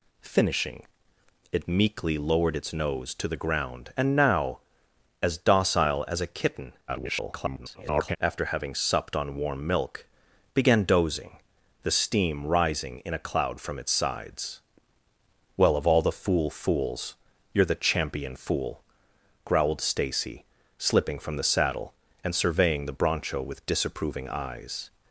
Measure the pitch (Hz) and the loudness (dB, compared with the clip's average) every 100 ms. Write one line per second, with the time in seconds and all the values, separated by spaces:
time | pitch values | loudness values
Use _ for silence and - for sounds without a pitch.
0 | _ _ - - 101 - - 62 - _ | _ _ -2 2 2 0 -4 -8 -20 _
1 | _ _ _ _ _ 85 78 87 107 - | _ _ _ _ _ -4 0 2 2 2
2 | 82 76 73 82 82 78 - 80 76 67 | -2 -2 2 4 4 0 -6 -4 -2 -2
3 | 64 - 82 78 80 78 65 62 - - | -6 -6 -4 -4 -2 -2 -2 -8 -8 -2
4 | 135 143 139 87 67 65 _ _ _ _ | 0 4 4 4 0 -6 _ _ _ _
5 | _ _ 90 80 - 98 95 87 76 71 | _ _ -2 2 4 4 4 2 2 0
6 | - 90 87 - 147 - 64 _ - 65 | -2 -4 -4 -2 -4 -2 -14 _ -8 -8
7 | - - 52 - 67 65 - - - 76 | -4 -6 -6 -6 -6 -6 -12 -10 -2 -2
8 | - 85 82 - 80 78 71 67 - 80 | -2 -2 -2 0 -4 -2 -4 -4 0 0
9 | - 76 71 69 73 69 76 90 65 - | 0 -4 -4 -4 -4 -4 0 0 0 -8
10 | - _ _ _ _ - 127 113 95 92 | -20 _ _ _ _ 2 6 4 6 4
11 | 80 71 - - _ _ _ _ - - | 4 -2 -10 -20 _ _ _ _ -2 0
12 | - 107 87 71 73 85 82 76 67 64 | 2 2 2 0 0 2 2 0 -6 -10
13 | 90 80 - 82 67 62 - 69 62 - | -8 -6 -2 -2 -2 -4 -8 -8 -4 -2
14 | 71 58 53 - - - _ _ _ _ | -2 -4 -12 -12 -12 -12 _ _ _ _
15 | _ _ _ _ _ - 90 73 80 82 | _ _ _ _ _ 4 4 6 4 4
16 | 85 - - 90 76 - - 78 65 64 | 4 -2 0 2 0 -2 0 0 -2 -6
17 | - - _ _ _ 98 87 82 - 92 | -10 -14 _ _ _ 2 2 2 0 0
18 | 78 73 67 - - 78 62 57 _ _ | -2 -4 -6 -10 -2 -2 -2 -10 _ _
19 | _ _ _ _ - 82 76 78 - - | _ _ _ _ 0 2 4 0 -2 -2
20 | 69 - - 55 _ _ _ _ - 104 | -2 -4 -6 -12 _ _ _ _ 2 4
21 | - 73 - 73 - - 73 62 - _ | 2 -6 -4 -2 0 2 2 0 -10 _
22 | _ _ 90 - 90 82 87 73 71 69 | _ _ -4 0 0 4 2 2 -4 0
23 | 80 78 - 69 65 69 - 82 90 - | 0 0 -4 -6 -6 -8 -4 -2 -2 -2
24 | 76 69 65 73 67 58 - - - _ | -4 -4 -6 -6 -6 -10 -10 -12 -12 _
25 | _ | _